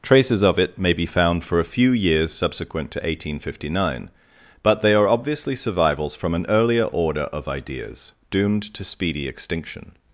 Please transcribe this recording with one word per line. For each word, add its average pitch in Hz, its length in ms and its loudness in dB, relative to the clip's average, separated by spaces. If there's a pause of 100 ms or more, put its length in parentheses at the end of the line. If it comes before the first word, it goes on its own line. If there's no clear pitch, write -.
Traces 127 400 4
of 95 160 6
it - 220 0
may 90 140 2
be 85 120 0
found 85 380 2
for 85 160 0
a 82 120 -2
few 127 200 2
years 82 420 2
subsequent 80 560 -4
to - 180 -6
eighteen 80 300 -6
fifty 73 360 -8
nine, 71 360 -2 (540)
but 107 180 2
they 104 140 4
are 104 120 4
obviously 127 480 -2
survivals 78 600 0
from 85 180 -2
an 85 140 -2
earlier 113 360 2
order 78 400 -2 (100)
of 76 160 -6
ideas, 65 640 -10 (160)
doomed 101 320 2 (100)
to - 100 -10
speedy 76 460 -4
extinction. - 640 -8 (220)